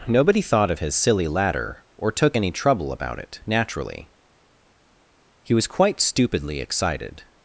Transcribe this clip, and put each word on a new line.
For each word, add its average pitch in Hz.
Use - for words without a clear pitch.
Nobody 151
thought 104
of 82
his 76
silly 98
ladder 76
or 107
took 143
any 98
trouble 87
about 62
it, -
naturally. 104
He -
was 113
quite 196
stupidly 76
excited. -